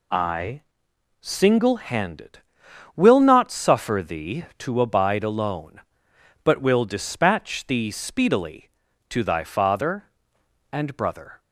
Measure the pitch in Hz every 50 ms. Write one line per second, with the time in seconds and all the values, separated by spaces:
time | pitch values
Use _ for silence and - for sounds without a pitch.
0 | _ _ 92 90 87 85 85 85 87 104 127 151 _ _ _ _ _ _ _ _
1 | _ _ _ _ _ - - - 185 202 220 226 220 247 254 220 - - 123 110
2 | 98 87 82 - - - - - _ _ _ _ _ - - - - - _ -
3 | 170 226 254 277 269 269 254 254 226 - - - - - 139 120 - - 107 98
4 | 87 76 85 78 76 82 117 165 165 - _ _ - 135 120 120 123 117 104 98
5 | 95 98 104 107 107 110 107 110 107 104 95 82 78 - _ - _ _ _ _
6 | _ _ _ _ _ _ _ _ _ 156 147 - 135 131 127 123 120 95 104 95
7 | - - - - - 180 214 - - - - - - - 135 120 113 107 - -
8 | - - - - 254 247 151 101 87 78 78 73 _ _ _ _ _ _ _ _
9 | _ _ - 123 110 90 85 80 78 - - 107 98 95 98 101 135 160 190 208
10 | _ _ _ _ _ _ _ _ _ _ _ _ _ _ - 147 151 139 131 -
11 | 107 90 80 82 71 - - _ _ _